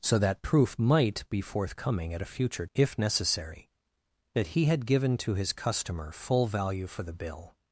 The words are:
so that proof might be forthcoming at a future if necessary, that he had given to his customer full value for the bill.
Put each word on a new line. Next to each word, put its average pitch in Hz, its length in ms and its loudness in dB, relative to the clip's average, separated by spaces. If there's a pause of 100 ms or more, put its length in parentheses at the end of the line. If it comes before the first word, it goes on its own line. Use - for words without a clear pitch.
so - 160 2
that 98 240 2
proof - 360 4
might 123 520 4
be 101 120 0
forthcoming 95 720 -4
at 85 80 -6
a 95 40 -4
future 123 500 -4
if 135 240 2
necessary, 85 720 -2 (680)
that 110 140 2
he 160 160 2
had 151 200 2
given 131 320 2
to 110 180 -2
his 95 180 -2
customer 82 580 -4
full 127 360 0
value 98 400 -2
for - 160 -8
the 87 100 -8
bill. 85 420 -10 (160)